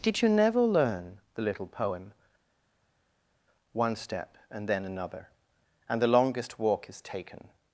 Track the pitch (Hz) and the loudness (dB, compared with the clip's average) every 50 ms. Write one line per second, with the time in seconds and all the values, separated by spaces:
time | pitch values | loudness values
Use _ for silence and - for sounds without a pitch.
0 | - 220 208 - 240 220 214 214 214 226 220 247 240 226 202 165 139 120 104 90 | 0 0 0 2 4 4 6 6 6 4 4 4 2 4 6 4 4 4 0 -4
1 | 90 90 95 - _ _ _ - 110 107 98 - 98 87 - - 113 101 92 90 | -10 -12 -16 -20 _ _ _ -4 -2 -2 -2 -4 -8 -10 -6 -4 -4 -4 -4 -6
2 | 92 104 107 _ _ _ _ _ _ _ _ _ _ _ _ _ _ _ _ _ | -10 -16 -20 _ _ _ _ _ _ _ _ _ _ _ _ _ _ _ _ _
3 | _ _ _ _ _ _ _ _ _ _ _ _ _ _ _ 113 117 117 113 - | _ _ _ _ _ _ _ _ _ _ _ _ _ _ _ -2 0 0 -2 -6
4 | - - - 90 - _ _ _ _ _ - 107 104 104 104 95 95 95 95 95 | -8 -8 -8 -8 -8 _ _ _ _ _ -12 -8 -4 -2 -2 -2 -2 -6 -6 -6
5 | 90 87 92 90 87 _ _ _ _ _ _ _ _ _ _ _ _ - 113 113 | -8 -8 -10 -14 -16 _ _ _ _ _ _ _ _ _ _ _ _ -4 0 2
6 | 120 117 120 123 127 131 120 123 113 - - - 113 107 101 92 - - - - | 4 6 6 6 4 4 0 -4 -8 -8 -8 -2 0 0 0 0 -4 -16 -18 -18
7 | _ - - 95 87 - - - - 101 _ _ _ _ | _ -10 -10 -10 -10 -12 -18 -20 -20 -20 _ _ _ _